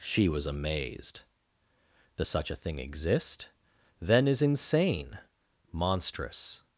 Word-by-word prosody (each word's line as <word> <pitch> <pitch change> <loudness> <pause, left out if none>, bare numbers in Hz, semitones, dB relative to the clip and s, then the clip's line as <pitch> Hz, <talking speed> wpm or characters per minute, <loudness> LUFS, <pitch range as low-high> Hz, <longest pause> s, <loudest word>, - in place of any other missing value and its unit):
She 105 -3 +3
was 75 -4 -2
amazed. 70 -2 -5 0.9
"Does - - -1
such - - 0
a - - -5
thing 80 -4 -8
exist, 75 +5 -1 0.5
then? 125 +5 +5
is 140 +1 +3
insane, 145 - +3 0.5
monstrous." 90 +1 -2
85 Hz, 105 wpm, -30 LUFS, -, 0.9 s, then